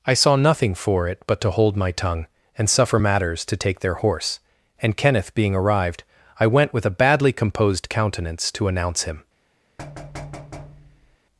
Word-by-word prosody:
I 130 - +3
saw 140 +4 +6
nothing 135 -6 +3
for 90 -1 -1
it 90 - -6
but - - 0
to - - 0
hold 110 -2 +2
my 95 -2 -1
tongue, 85 -2 -4 0.3
and 105 - 0
suffer 120 -1 +4
matters 100 -6 0
to - - -3
take - - -3
their - - -2
horse; - - -2 0.4
and 110 -3 0
Kenneth 140 -2 +1
being 105 -4 0
arrived, 95 -3 -1 0.4
I 110 - +4
went 140 +6 +4
with 115 -4 -3
a - - +2
badly 135 +7 +4
composed 105 -5 -1
countenance 85 -7 -3
to 105 - -3
announce 90 -2 -2
him. 80 -2 -10
105 Hz, 165 wpm, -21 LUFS, 90-120 Hz, 0.4 s, saw